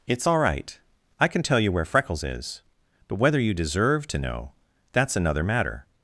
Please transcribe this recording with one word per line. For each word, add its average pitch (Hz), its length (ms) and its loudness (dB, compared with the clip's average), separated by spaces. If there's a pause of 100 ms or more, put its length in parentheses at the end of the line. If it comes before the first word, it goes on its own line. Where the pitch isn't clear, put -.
It's 123 200 0
all 170 120 4
right. 101 400 -2 (420)
I - 80 4
can 175 140 0
tell 127 180 2
you 104 120 2
where 87 120 0
Freckles - 400 0
is; 62 380 -8 (460)
but 107 100 -6
whether 143 200 2
you 110 140 2
deserve 98 560 0
to - 100 -6
know 62 340 -6 (420)
that's 131 200 2
another 78 300 2
matter!" 87 400 -2 (200)